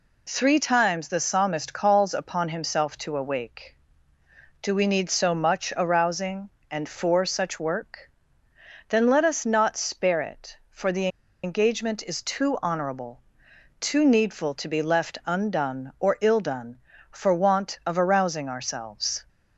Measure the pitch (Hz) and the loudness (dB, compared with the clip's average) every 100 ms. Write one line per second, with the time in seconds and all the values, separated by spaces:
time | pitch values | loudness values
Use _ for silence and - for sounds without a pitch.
0 | _ _ - - 262 302 - 247 214 170 | _ _ -10 0 2 2 2 2 2 0
1 | 151 170 - 190 196 160 - - 202 202 | -4 -4 0 0 0 -2 -6 0 4 4
2 | 196 - - 180 170 165 156 160 151 - | 4 -2 -4 -4 -2 -4 -4 -2 -2 -4
3 | - 147 135 135 113 - - _ _ _ | -6 -6 -2 -4 -6 -14 -20 _ _ _
4 | _ _ _ - - _ - 196 202 196 | _ _ _ -20 -20 _ -2 2 2 2
5 | 180 - 180 170 160 190 - - 170 170 | 0 0 2 2 2 0 -2 -4 2 2
6 | 170 170 190 190 202 _ _ 151 151 - | 2 0 -6 -8 -12 _ _ -8 -8 -4
7 | 175 175 185 - 190 - 160 190 - - | 2 2 2 -4 -6 -4 -4 -4 -8 -20
8 | - _ _ _ _ _ - - _ 220 | -20 _ _ _ _ _ -20 -20 _ 2
9 | 233 277 320 294 226 220 220 - - - | 4 4 4 0 0 2 2 0 -8 0
10 | 185 165 117 - - - _ - 190 185 | 2 2 -2 -10 -20 -20 _ -4 -2 0
11 | 185 - _ _ 185 190 220 220 226 214 | -2 -4 _ _ -6 2 2 2 -4 -6
12 | - 170 - - 277 269 175 160 139 131 | -8 -8 -8 -2 -2 0 -2 -4 -4 -8
13 | 120 120 _ _ _ - _ _ - 294 | -12 -14 _ _ _ -20 _ _ -2 4
14 | 294 226 214 - 156 139 160 156 156 165 | 6 6 4 -2 -4 -4 -4 -2 2 0
15 | 160 - - 180 214 175 139 131 131 - | 0 -8 -4 -2 0 -2 -2 -4 -10 -2
16 | 190 - 214 220 165 131 120 127 _ - | 0 2 2 2 0 -6 -8 -18 _ -20
17 | _ - 202 175 196 190 196 - - 170 | _ -2 0 4 4 2 -2 -6 -4 0
18 | 180 196 185 156 139 127 - 127 113 107 | 2 2 2 -2 -8 -8 -8 -8 -10 -6
19 | - - - _ _ | -6 -6 -12 _ _